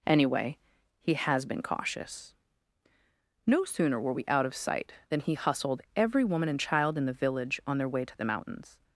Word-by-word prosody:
Anyway, 140 -3 +4 0.4
he 165 - +2
has 135 -3 +1
been - - -5
cautious. - - -5 1.1
No 295 +11 +5
sooner 150 - +1
were 130 +4 -1
we - - -4
out 140 -2 +4
of 130 - -5
sight - - -3 0.2
than 150 - +1
he 155 +2 -1
hustled 140 -3 -1
every 225 +6 +4
woman 165 -7 +1
and 140 -2 -1
child 150 +1 +2
in 140 - +1
the 130 - -1
village 130 -1 -1
on 140 0 -1
their 135 -1 0
way 130 -1 -1
to - - -17
the 105 - -4
mountains. 110 -1 -5
140 Hz, 190 wpm, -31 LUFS, 130-155 Hz, 1.1 s, No